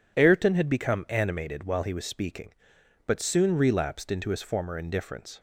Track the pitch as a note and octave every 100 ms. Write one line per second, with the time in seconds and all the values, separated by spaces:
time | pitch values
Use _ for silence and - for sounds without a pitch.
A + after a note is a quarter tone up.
0 | _ - D3+ F#3 G3+ F3+ D3+ C3 - G2+
1 | - A2+ G2+ F2 D#2 D2 F#2+ F2+ F#2 F2
2 | - - F#2+ - - _ _ _ _ _
3 | - A2+ - F3 F#3+ E3 C3+ G2 D2 -
4 | - F#2 G#2 F#2 - G#2 F2 E2+ E2 F#2+
5 | - B1 - -